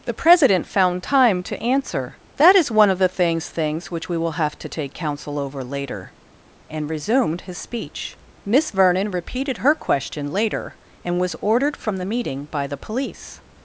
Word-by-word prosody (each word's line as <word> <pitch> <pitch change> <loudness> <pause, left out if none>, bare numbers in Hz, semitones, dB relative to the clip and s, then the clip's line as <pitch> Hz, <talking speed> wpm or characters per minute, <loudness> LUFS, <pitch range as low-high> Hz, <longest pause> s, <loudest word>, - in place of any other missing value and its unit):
The - - -2
President 300 - +5
found 180 -2 +1
time 240 -9 +4
to - - -7
answer, 265 +3 -1 0.2
"That 355 +6 +8
is 330 -10 +4
one 215 -2 +6
of 190 - +1
the 185 -1 +2
things 170 -2 0
things 160 +2 -3
which 165 0 -5
we 175 - -2
will 165 0 -2
have 150 -1 -1
to - - -7
take 145 -4 -6
counsel 145 -2 -5
over 140 -1 -4
later," 140 +2 -7 0.5
and 155 -1 -5
resumed 175 - 0
his 180 - -8
speech. 235 -2 -7 0.3
Miss 260 +10 +2
Vernon 190 +1 +3
repeated 250 +9 -4
her 290 +5 +5
question 145 - -2
later 210 +6 -2 0.3
and 175 0 -2
was 180 -2 -1
ordered 250 +8 +1
from 215 -3 -3
the 185 -1 -4
meeting 190 - -3
by 145 -2 -3
the 145 0 -6
police. 245 - -6
180 Hz, 180 wpm, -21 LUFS, 155-230 Hz, 0.5 s, That